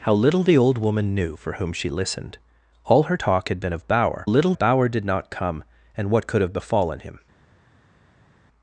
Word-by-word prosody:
How 110 - +2
little 145 - +4
the 180 -4 +5
old 130 -1 +4
woman 105 -2 -1
knew 85 -6 -3
for - - -9
whom - - -5
she - - -4
listened! - - -6 0.5
All - - +6
her 180 +3 -1
talk 95 - 0
had 95 -3 -3
been 90 -2 -4
of 85 - -9
Bauer 110 -2 0
little 145 - +3
Bauer 130 -7 +3
did 115 -3 -4
not 95 -1 -3
come 90 -5 -5 0.3
and 100 -1 -4
what 115 -3 +1
could 110 - 0
have 90 -2 0
befallen - - -2
him. - - -17
110 Hz, 195 wpm, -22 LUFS, 95-130 Hz, 0.5 s, All